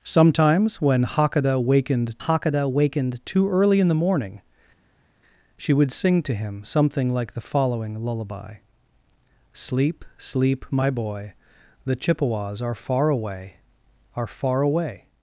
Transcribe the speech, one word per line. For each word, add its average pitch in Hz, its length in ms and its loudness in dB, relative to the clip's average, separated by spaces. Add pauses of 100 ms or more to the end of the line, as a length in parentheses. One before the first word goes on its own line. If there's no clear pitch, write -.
Sometimes, 160 760 4
when 131 240 4
Hakadah 135 580 0
wakened 123 580 0
Hakadah 147 540 0
wakened 131 540 0
too 190 260 0
early 196 280 4
in 185 100 4
the 165 60 2
morning, 156 460 -2 (1160)
she - 160 -2
would 139 200 4
sing 180 320 2
to 123 100 -4
him 104 300 -6
something 143 480 0
like 123 220 -4
the 117 60 -8
following 113 640 -2
lullaby: 101 520 -8 (960)
Sleep, 139 520 -2 (140)
sleep, 131 520 -2
my 135 200 0
boy, 104 420 -6 (540)
the 131 100 -2
Chippewas 110 680 -2
Are 120 120 -4
far 135 340 -2
away 101 480 -4 (600)
are 120 100 -4
far 131 360 -2
away. 143 420 -2 (180)